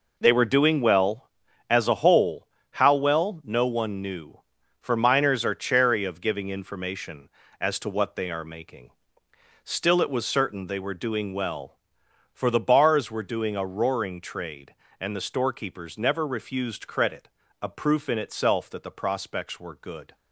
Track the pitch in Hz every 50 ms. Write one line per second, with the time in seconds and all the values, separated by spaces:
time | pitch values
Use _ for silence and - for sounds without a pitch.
0 | _ _ _ _ - - 120 120 120 104 135 139 147 156 160 147 120 113 101 95
1 | 95 98 110 123 _ _ _ _ _ _ _ _ _ _ 117 120 110 113 113 -
2 | - 170 180 139 101 90 80 71 _ _ _ _ _ _ - - 135 143 143 139
3 | 139 143 147 156 175 208 196 160 - 104 110 120 123 127 117 117 113 107 101 98
4 | 98 98 95 87 78 73 - - _ _ _ _ _ _ _ _ _ - 120 113
5 | 113 123 131 143 147 143 135 117 110 110 98 - - - 131 127 127 123 117 107
6 | 98 92 82 85 95 110 104 101 98 98 98 98 92 - 101 92 92 90 95 -
7 | - - 80 71 69 _ _ _ _ _ _ _ 90 101 101 - - 110 95 101
8 | 101 95 _ 104 92 90 85 82 80 80 80 82 82 - - 69 60 62 _ _
9 | _ _ _ _ _ _ _ _ _ _ _ _ _ - - - - 170 180 175
10 | 170 - 139 120 110 - - 139 135 - 104 98 95 87 98 98 95 98 98 90
11 | - 117 110 107 104 98 95 98 98 87 80 73 69 71 _ _ _ _ _ _
12 | _ _ _ _ _ _ _ - - 123 113 117 98 127 123 135 151 156 156 147
13 | 120 - 110 110 104 - 117 113 110 107 104 98 95 95 92 101 117 127 135 120
14 | 107 95 90 87 - - - 98 90 82 76 71 69 - - _ _ _ _ _
15 | 92 104 104 98 - - - 123 127 131 123 - 110 92 - 90 82 82 - -
16 | 110 131 151 165 160 139 127 110 - - 131 127 127 120 107 - - - - -
17 | 120 104 82 - _ _ _ _ _ _ _ _ - - _ - - 151 151 151
18 | - - 120 110 104 - - - - 117 104 90 - - - 90 - 92 _ -
19 | - 98 98 95 - - - 95 85 - - - 87 87 76 _ - 95 85 78
20 | 71 - _ _ _ _